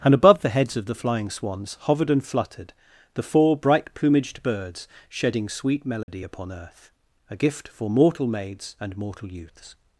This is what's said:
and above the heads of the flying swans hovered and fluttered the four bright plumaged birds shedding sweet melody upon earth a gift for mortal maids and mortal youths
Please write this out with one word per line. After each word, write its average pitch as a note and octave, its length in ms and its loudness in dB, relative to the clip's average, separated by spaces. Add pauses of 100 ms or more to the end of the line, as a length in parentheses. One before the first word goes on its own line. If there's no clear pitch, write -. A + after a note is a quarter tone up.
and C#3 100 6
above D#3 260 8
the C#3 100 -2
heads C3+ 260 0
of A2 100 -4
the A2 100 -6
flying A2+ 340 -4
swans G2 520 -8
hovered D3+ 280 0
and C#3 160 2
fluttered - 480 -6 (400)
the B2 100 -6
four D#3 340 4
bright D3 360 0
plumaged C#3+ 480 0
birds G2 460 -6 (220)
shedding A2+ 400 -2
sweet C#3+ 360 -4
melody A2 380 -8
upon F#2 300 -12
earth F2 400 -18 (380)
a G2+ 60 -10
gift C#3+ 340 -4
for A2 220 -6
mortal C#3+ 360 4
maids G2 540 -8
and G2+ 180 -10
mortal G#2 300 -10
youths F2 480 -16 (240)